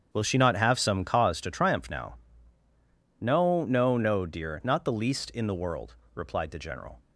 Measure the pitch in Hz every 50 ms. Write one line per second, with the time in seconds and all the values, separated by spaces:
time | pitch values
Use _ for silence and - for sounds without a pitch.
0 | _ _ _ 104 107 - - 131 131 127 101 101 113 117 127 - - 110 101 95
1 | 90 - - 120 117 95 82 - - 90 - - 180 190 147 87 - - 76 65
2 | 58 - - - _ _ - - - - _ _ _ _ _ _ _ _ _ _
3 | _ _ _ _ 107 117 139 170 180 175 175 175 151 127 127 123 123 127 123 120
4 | 110 107 104 98 92 82 82 85 80 80 78 78 - 123 139 170 - 151 120 107
5 | 110 127 135 - - - - 117 113 104 98 85 90 87 82 67 55 - - -
6 | _ _ _ - 85 - - 90 80 78 - 80 - 80 67 60 50 - 62 -
7 | _ _ _